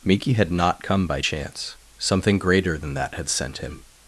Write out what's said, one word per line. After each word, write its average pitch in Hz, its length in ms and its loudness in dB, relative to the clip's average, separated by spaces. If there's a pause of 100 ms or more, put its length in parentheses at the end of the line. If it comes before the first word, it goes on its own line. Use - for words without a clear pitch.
Miki 98 300 2
had 101 180 2
not 87 320 2
come 95 240 2
by 71 160 -2
chance. - 580 -6 (220)
Something 98 400 2
greater 90 380 2
than 71 180 -8
that 69 200 -6
had 76 140 -6
sent - 300 -4
him. 64 260 -10 (240)